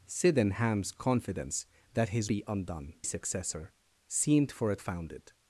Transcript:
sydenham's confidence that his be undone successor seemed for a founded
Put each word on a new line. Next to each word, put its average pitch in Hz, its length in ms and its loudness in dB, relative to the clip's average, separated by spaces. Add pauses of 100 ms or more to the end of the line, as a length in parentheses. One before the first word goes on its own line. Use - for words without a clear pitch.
sydenham's 110 840 2
confidence 92 720 -2 (280)
that 113 160 2
his 107 220 -2
be 104 200 0
undone 85 460 -4 (100)
successor - 680 -6 (360)
seemed 147 440 4
for 110 180 0
a 101 60 2
founded 87 560 -8 (180)